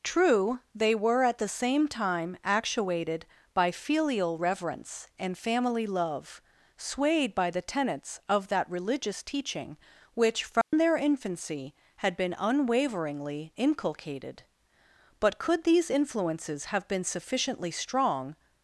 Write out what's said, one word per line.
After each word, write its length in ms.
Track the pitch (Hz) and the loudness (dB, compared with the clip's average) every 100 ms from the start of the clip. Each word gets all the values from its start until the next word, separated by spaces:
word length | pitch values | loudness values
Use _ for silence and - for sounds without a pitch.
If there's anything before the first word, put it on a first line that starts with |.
True, 580 | - 339 370 220 196 247 _ | -2 2 4 4 2 -2 _
they 220 | 208 220 | 0 2
were 280 | 226 220 247 | 2 2 4
at 140 | 254 233 | 2 0
the 100 | 208 | -4
same 400 | - 247 277 302 | -2 0 2 2
time 480 | 226 196 175 165 180 | 0 0 0 -4 -6
actuated 840 | 190 202 - - 190 170 160 160 - - _ | 0 0 0 -2 0 -2 -2 -6 -8 -20 _
by 160 | - 180 | 2 2
filial 720 | 175 - 302 311 226 170 165 | 0 0 2 2 2 0 0
reverence 720 | 175 190 170 139 - - - - | 0 0 -4 -6 -12 -16 -16 -6
and 220 | 185 180 | -6 -4
family 480 | 226 240 247 233 220 | -2 0 0 0 -2
love, 560 | 185 170 143 151 - _ _ _ _ | -2 -2 -4 -10 -20 _ _ _ _
swayed 560 | - - 294 320 254 | -10 0 2 2 2
by 160 | 196 175 | 0 0
the 140 | 175 | -2
tenets 580 | - 277 254 143 - - - | -4 -2 0 -2 -8 -14 0
of 200 | 202 190 | 0 2
that 200 | 190 - | -2 0
religious 540 | 180 185 269 214 190 | -4 -2 -2 -4 -8
teaching 560 | - 285 269 165 131 156 - - - | -6 -6 -4 -8 -8 -14 -20 -20 -12
which 320 | - 226 - | 2 2 2
from 320 | - - - 311 | -2 0 2 4
their 200 | 330 320 | 4 4
infancy 760 | 294 285 202 175 - 147 131 _ _ _ | 2 2 0 -6 -6 -8 -8 _ _ _
had 220 | 196 175 | -2 0
been 180 | 180 - | -2 0
unwaveringly 1160 | 202 277 254 233 285 202 156 147 147 147 156 | 2 2 4 2 2 -2 -4 -4 -6 -6 -8
inculcated. 880 | - 269 302 175 151 160 139 131 127 _ _ _ _ _ _ _ _ | 0 0 2 -2 -4 -8 -10 -10 -14 _ _ _ _ _ _ _ _
But 180 | 208 - | 0 2
could 240 | - 339 | 0 2
these 280 | 330 339 330 | 4 4 4
influences 720 | 269 285 226 170 160 - 147 | 0 2 0 0 -2 -6 -8
have 220 | - 202 - | -2 -4 -2
been 160 | 190 | -4
sufficiently 680 | 180 180 - 262 - 226 175 | -2 -6 -4 -2 -2 -4 -6
strong 640 | - - 254 262 135 131 156 _ _ | -6 -4 0 0 0 -6 -12 _ _